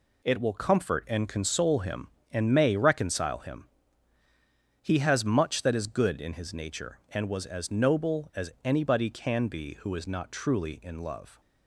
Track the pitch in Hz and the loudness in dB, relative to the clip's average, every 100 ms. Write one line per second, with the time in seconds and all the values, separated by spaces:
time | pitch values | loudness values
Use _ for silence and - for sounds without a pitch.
0 | _ _ - 123 117 101 - 185 - 82 | _ _ -2 0 0 -2 2 2 2 -2
1 | - 110 107 104 98 - 170 139 92 64 | 0 -2 0 -2 -2 2 2 2 0 -6
2 | - _ _ 117 110 135 143 101 143 - | -12 _ _ 0 4 6 6 4 2 2
3 | 92 - 78 62 - 64 - _ _ _ | -2 -2 -2 -4 -10 -14 -16 _ _ _
4 | _ _ _ _ _ _ _ _ - 156 | _ _ _ _ _ _ _ _ 0 2
5 | 151 135 107 117 165 - 131 117 104 123 | 4 2 4 2 2 2 0 0 -2 2
6 | 110 73 78 82 87 82 80 - 62 - | 2 2 -6 -8 -8 -8 -8 -8 -12 -14
7 | _ 104 104 95 90 90 87 101 127 156 | _ -4 -2 -4 -6 -8 -4 2 2 2
8 | 160 156 151 - 87 - 127 147 143 120 | 0 -4 -6 -6 -8 -4 0 0 2 2
9 | 113 - - 117 117 85 73 - 104 90 | 0 -2 -2 0 0 -4 -8 -8 -4 -4
10 | 90 92 - - - 117 80 73 87 80 | -4 -6 -6 -6 0 0 -2 -8 -10 -8
11 | 82 58 50 - _ _ | -8 -8 -12 -20 _ _